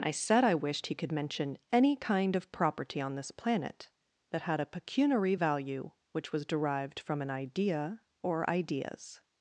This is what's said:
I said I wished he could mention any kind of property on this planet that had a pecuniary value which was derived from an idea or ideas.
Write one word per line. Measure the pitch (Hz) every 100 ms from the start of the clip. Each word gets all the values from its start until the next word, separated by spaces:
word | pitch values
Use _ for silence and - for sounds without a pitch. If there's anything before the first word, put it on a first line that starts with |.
I | 156
said | 151 - 226
I | 254
wished | 160 143 147 -
he |
could | 147 147
mention | 151 147 - 143 135 _
any | 240 277
kind | 277 - 196 190
of | 185 -
property | - 165 147 139 147
on | 135
this | 139 135
planet | - 233 226 139 - - _ _ _ _
that | 165
had | 175 151
a |
pecuniary | 143 175 - - 285 247 190
value | 190 160 143 139 135 - _ _
which | 160 -
was | 151
derived | 147 156 147 139 139 -
from | - 147
an | 135
idea | 135 135 190 202 156 151 226 _ _
or | 180 165 -
ideas. | 175 160 139 - - - - _ _